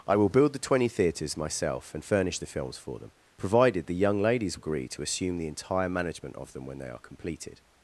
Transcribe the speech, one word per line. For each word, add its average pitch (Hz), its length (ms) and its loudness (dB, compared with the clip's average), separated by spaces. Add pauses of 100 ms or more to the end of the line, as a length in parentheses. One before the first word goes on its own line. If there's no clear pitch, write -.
I 95 80 4
will 104 140 6
build 135 240 6
the 135 60 -10
twenty 127 280 2
theatres 82 500 0
myself, 76 560 -4
and 76 100 -8
furnish 92 360 0
the - 80 -8
films 67 300 -6
for 62 200 -10
them, 55 140 -16 (240)
provided 101 500 4
the 87 80 -4
young 101 280 2
ladies 110 340 0
agree 71 340 -4
to - 140 -10
assume 90 340 -2
the 82 100 -4
entire 92 440 -2
management 87 460 -4
of 69 160 -12
them 67 120 -12
when 67 140 -12
they 65 100 -10
are 60 120 -12
completed." - 600 -12 (240)